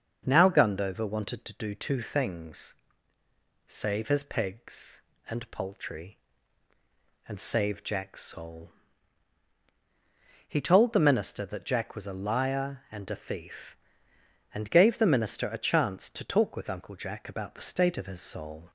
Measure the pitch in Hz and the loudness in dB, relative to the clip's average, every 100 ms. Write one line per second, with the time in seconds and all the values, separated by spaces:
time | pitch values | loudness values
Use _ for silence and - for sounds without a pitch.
0 | _ _ 131 143 185 151 110 95 98 95 | _ _ 4 6 8 8 6 4 -2 -2
1 | 107 107 104 120 - - 107 101 - 131 | -2 -2 -4 -6 -10 -6 -6 -4 -2 -2
2 | 110 147 120 85 80 - - - _ _ | 0 -2 -2 -4 -10 -12 -14 -18 _ _
3 | _ _ _ _ _ _ _ - 107 104 | _ _ _ _ _ _ _ -6 -2 -2
4 | 113 143 - - 98 104 - - - - | 2 0 2 -2 -2 -6 -14 -12 -12 -16
5 | _ _ - 117 - - 98 98 - 80 | _ _ -6 -6 -6 -6 -6 -6 -10 -10
6 | 90 - _ _ _ _ _ _ _ _ | -12 -18 _ _ _ _ _ _ _ _
7 | _ _ - 101 - 117 104 98 - 98 | _ _ -10 -6 0 2 0 -2 -4 -4
8 | 98 - - - 82 82 85 _ _ _ | -4 -10 -10 -8 -10 -12 -16 _ _ _
9 | _ _ _ _ _ _ _ _ _ _ | _ _ _ _ _ _ _ _ _ _
10 | _ _ _ - _ 147 - 185 233 202 | _ _ _ -20 _ -4 6 6 6 6
11 | 151 123 98 - 98 101 - 120 - 110 | 6 4 0 -6 -6 -6 -2 -2 -2 -8
12 | 95 95 101 120 131 135 139 139 _ 107 | -8 -4 -2 0 0 -2 -4 -8 _ -12
13 | 95 101 - 98 82 - - - _ _ | -8 -8 -6 -8 -8 -16 -16 -20 _ _
14 | _ _ _ _ _ 107 107 165 214 220 | _ _ _ _ _ -8 4 6 6 6
15 | 208 127 110 - 107 113 - 165 117 92 | 4 4 2 -2 -4 -2 2 2 2 -2
16 | - - - 196 220 - - 92 - 98 | -12 -12 0 2 2 -2 -6 -8 -8 -10
17 | 95 104 - 104 101 - - - 180 - | -8 -8 -8 -8 -10 -8 -6 2 2 2
18 | 92 90 - 85 78 80 85 | -8 -8 -8 -8 -8 -10 -12